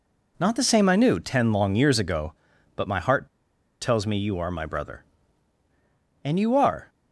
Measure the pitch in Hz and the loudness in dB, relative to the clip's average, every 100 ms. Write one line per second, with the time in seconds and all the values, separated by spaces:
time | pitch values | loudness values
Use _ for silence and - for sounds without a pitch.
0 | _ _ _ _ 175 233 254 220 196 185 | _ _ _ _ -2 0 2 4 4 4
1 | 240 95 - 131 113 104 101 101 147 113 | 4 2 0 0 2 2 0 2 2 2
2 | 92 80 76 _ _ _ _ - 92 95 | 0 -4 -6 _ _ _ _ -8 -4 -2
3 | 104 139 - _ _ _ _ _ - 113 | 0 -2 -2 _ _ _ _ _ -2 -2
4 | 101 104 104 92 87 85 80 76 71 60 | 0 -4 -4 -4 -6 -6 -6 -8 -8 -16
5 | _ _ _ _ _ _ _ _ _ _ | _ _ _ _ _ _ _ _ _ _
6 | _ _ 139 175 220 269 233 78 - _ | _ _ -6 -2 0 2 2 0 -14 _
7 | _ | _